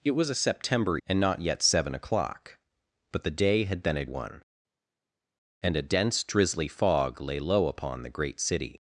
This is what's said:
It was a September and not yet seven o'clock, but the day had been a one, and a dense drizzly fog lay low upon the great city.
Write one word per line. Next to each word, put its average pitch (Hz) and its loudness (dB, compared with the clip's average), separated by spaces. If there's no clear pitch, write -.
It 143 2
was 151 0
a 131 -2
September 107 0
and 95 2
not 95 2
yet 82 -2
seven 71 2
o'clock, - -4
but - -4
the 85 0
day 101 2
had 95 -4
been 76 2
a 71 -2
one, 62 -8
and 90 0
a 76 0
dense 98 0
drizzly 87 2
fog 71 0
lay 69 -4
low 85 2
upon 64 -6
the 62 -10
great 71 -4
city. 69 -2